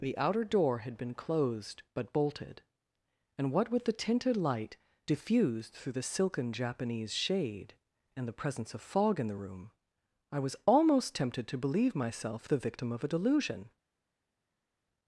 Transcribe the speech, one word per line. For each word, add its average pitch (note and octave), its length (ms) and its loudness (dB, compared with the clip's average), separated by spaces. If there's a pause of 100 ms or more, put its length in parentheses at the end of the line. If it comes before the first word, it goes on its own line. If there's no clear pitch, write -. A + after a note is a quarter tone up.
The C3+ 160 -2
outer F#3+ 260 2
door D#3+ 360 4
had A#2 180 -8
been B2 160 -4
closed B2 720 0 (100)
but B2 180 -4
bolted, - 520 -2 (760)
and C3+ 160 0
what A3 160 2
with A#3+ 160 0
the A3+ 80 2
tinted A#3+ 420 0
light, C3+ 400 0 (300)
diffused D3 680 0
through - 200 -8
the C3 80 -2
silken C3+ 520 0
Japanese A#2 600 -4
shade, A#2+ 640 -2 (400)
and B2+ 120 -4
the A2+ 60 -6
presence C3 400 -6
of A2+ 80 -10
fog G3+ 380 2
in A#2+ 80 -2
the G#2 80 -4
room, G2 380 -10 (600)
I C#3+ 80 -2
was C3+ 160 -2 (100)
almost C#4 500 6
tempted B2 340 -2
to C#3 80 -4
believe D#3 400 0
myself A#2 500 -4
the D3 100 4
victim A#2 360 -4
of A#2 100 -4
a D3 60 -4
delusion. E3 640 0 (1400)